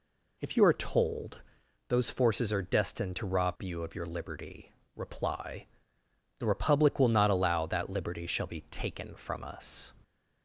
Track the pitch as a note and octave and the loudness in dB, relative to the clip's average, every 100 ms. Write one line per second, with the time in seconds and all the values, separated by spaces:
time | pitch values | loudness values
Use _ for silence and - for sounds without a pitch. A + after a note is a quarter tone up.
0 | _ _ _ _ C#3 - G3 D#3 - - | _ _ _ _ -2 4 6 4 2 2
1 | E2+ D2+ - - - _ _ _ _ B2 | 2 0 -8 -12 -20 _ _ _ _ 2
2 | A#2+ - B2 G#2 A2 G2+ F#2 A2 G2+ - | 2 2 2 2 0 0 2 0 0 -2
3 | G2 F2+ G2 F#2 F2+ - F#2+ E2+ E2 - | -4 -4 -2 0 0 -2 -6 -4 -6 -6
4 | E2+ E2+ E2 D2+ D#2+ - - _ _ - | -6 -6 -8 -10 -10 -14 -18 _ _ -12
5 | G2 - F2+ D2+ - - - _ _ _ | -10 -4 -4 -4 -8 -10 -14 _ _ _
6 | _ _ _ _ A2+ G2+ - C#3+ D3+ - | _ _ _ _ -2 0 2 4 4 6
7 | B2 A2 G#2 F#2 F2+ E2+ E2 F2+ - F#2+ | 4 6 4 4 2 0 0 -2 -2 -4
8 | F2 F2 E2+ - - E2+ - - G2+ - | -4 -6 -4 -4 -4 -8 -8 -6 -4 -6
9 | E2 - - D#2+ D#2 - - - - - | -12 -12 -8 -6 -8 -10 -8 -8 -8 -16
10 | _ _ _ _ | _ _ _ _